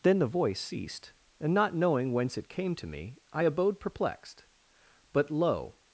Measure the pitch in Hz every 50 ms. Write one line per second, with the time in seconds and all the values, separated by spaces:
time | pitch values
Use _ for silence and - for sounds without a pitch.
0 | - 180 196 196 156 113 165 175 165 110 95 - - - - - 92 - - -
1 | - - - _ _ _ _ _ 156 151 175 208 214 202 - 160 175 180 151 123
2 | 131 131 120 120 123 123 - 107 - _ - - 190 185 170 - - 80 73 71
3 | 80 110 131 - _ _ - 151 170 160 143 165 180 202 202 - - 190 - -
4 | 202 120 - - - - - - - _ _ _ _ _ _ _ _ _ _ _
5 | _ _ - 139 147 - 156 151 170 165 117 80 62 - - _ _ _